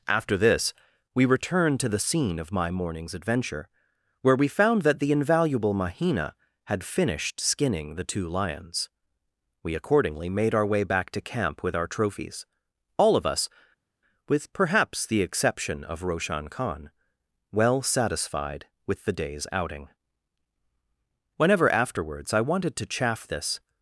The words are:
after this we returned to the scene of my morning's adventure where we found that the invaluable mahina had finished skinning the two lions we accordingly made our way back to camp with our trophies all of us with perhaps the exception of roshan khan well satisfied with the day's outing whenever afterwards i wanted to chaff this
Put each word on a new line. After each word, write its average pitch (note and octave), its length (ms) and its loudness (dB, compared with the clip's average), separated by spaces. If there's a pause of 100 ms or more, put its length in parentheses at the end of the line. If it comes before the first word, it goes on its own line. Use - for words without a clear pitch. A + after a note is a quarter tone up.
after G2+ 300 0
this F#2 360 4 (400)
we B2+ 120 6
returned C#3+ 560 2
to B2+ 80 0
the G#2 100 0
scene G#2 400 0
of D#2+ 140 -6
my F2 180 0
morning's E2 420 -4
adventure F2 540 -2 (540)
where C3 140 6
we C#3 120 2
found G#3 360 2
that D3 160 4
the C#3+ 120 0
invaluable C#3+ 640 2
mahina F#2+ 600 -2 (320)
had G2+ 200 -4
finished - 560 -2
skinning D#2 540 -2
the F2 100 -6
two F2+ 240 -4
lions E2+ 580 -4 (760)
we E2 140 -4
accordingly E2+ 560 0
made G#2+ 240 0
our G#2+ 120 2
way G2+ 180 0
back F#2 280 -2
to G#2 100 -6
camp F#2 420 -6
with F2+ 100 -2
our E2+ 140 -2
trophies - 580 -4 (500)
all G3+ 200 4
of F2 100 0
us - 240 -2 (800)
with D3 240 0
perhaps F#3+ 540 0
the G#2+ 160 2
exception E2+ 640 -2
of D#2+ 180 -8
roshan E2 460 -4
khan D2+ 420 -8 (600)
well A#2+ 320 4
satisfied D2+ 840 -2 (220)
with - 160 -2
the G#2+ 80 0
day's D2 400 -6
outing D2+ 380 -6 (1500)
whenever E3 340 4
afterwards D#2 640 -2
i G#2+ 60 6
wanted F3 380 -2
to G#2 80 -6
chaff A#2 420 -2
this - 320 -4 (220)